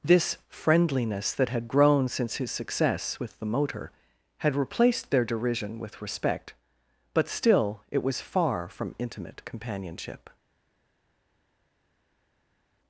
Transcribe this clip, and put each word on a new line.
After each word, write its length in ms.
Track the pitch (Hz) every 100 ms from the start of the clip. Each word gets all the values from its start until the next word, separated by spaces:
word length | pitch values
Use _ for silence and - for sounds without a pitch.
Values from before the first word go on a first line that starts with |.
This 340 | 143 175 - - _
friendliness 800 | - - 165 170 135 113 101 -
that 160 | - 123
had 180 | 120 117
grown 400 | 139 147 143 131
since 300 | - 120 -
his 120 | 123
success 720 | - 117 - 151 92 - -
with 180 | 120 _
the 40 |
motor 460 | 107 120 143 98 - _ _ _ _ _
had 160 | 156
replaced 560 | 135 135 - 247 240 -
their 140 | 135
derision 560 | 113 113 120 117 104 110
with 240 | 113 -
respect, 500 | 104 - 139 82 - - _ _ _ _ _ 170
but 120 | -
still 540 | - 233 175 104 107 _
it 140 | 139
was 180 | 135 -
far 480 | - 190 160 98 87
from 240 | - 110 -
intimate 440 | 120 - 87 -
companionship. 880 | - 113 117 98 92 87 - - - _ _ _ _ _ _ _ _ _ _ _ _ _ _ _ _ _ _ _ _ _ _ _ _ _